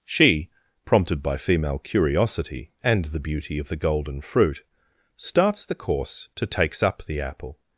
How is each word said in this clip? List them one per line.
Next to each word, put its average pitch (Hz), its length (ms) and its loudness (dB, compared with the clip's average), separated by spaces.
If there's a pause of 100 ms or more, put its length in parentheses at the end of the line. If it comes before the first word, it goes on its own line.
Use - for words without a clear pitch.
She, 90 440 2 (360)
prompted 90 360 4
by 69 160 -2
female 76 420 0
curiosity, 80 920 0 (100)
and 107 240 2
the 76 140 -4
beauty 76 380 -4
of 69 100 -6
the 85 80 -4
golden 73 440 -2
fruit, 82 440 2 (520)
starts - 500 0
the - 80 -6
course - 600 -4
to - 100 -4
takes - 380 0
up 95 220 0
the 73 140 -6
apple. 67 380 -10 (200)